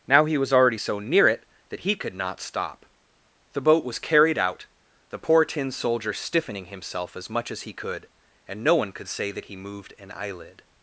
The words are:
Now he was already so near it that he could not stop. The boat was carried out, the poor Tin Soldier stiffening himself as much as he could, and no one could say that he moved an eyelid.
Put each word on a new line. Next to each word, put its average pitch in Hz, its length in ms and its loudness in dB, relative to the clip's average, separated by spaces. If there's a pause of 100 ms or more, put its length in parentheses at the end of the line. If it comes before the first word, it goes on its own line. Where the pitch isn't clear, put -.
Now 143 180 8
he 156 120 0
was 135 140 0
already 127 260 6
so 104 240 -2
near 139 280 4
it 113 180 0 (240)
that 101 120 -10
he 202 140 -2
could 104 200 -8
not 92 260 -6
stop. - 440 -6 (680)
The 139 80 -4
boat 156 220 4
was - 160 -8
carried 156 380 4
out, 92 300 -2 (420)
the 107 100 -10
poor 160 260 4
Tin 139 260 -4
Soldier 117 420 -2
stiffening 107 520 -4
himself 92 520 -8
as 92 120 -10
much 117 220 -4
as 110 120 -10
he 107 100 -12
could, 90 360 -10 (380)
and 101 160 -10
no 156 120 2
one 107 160 -2
could 95 160 -14
say 101 240 -6
that 98 140 -10
he 101 100 -16
moved 101 440 -12
an 95 120 -16
eyelid. 90 520 -12 (200)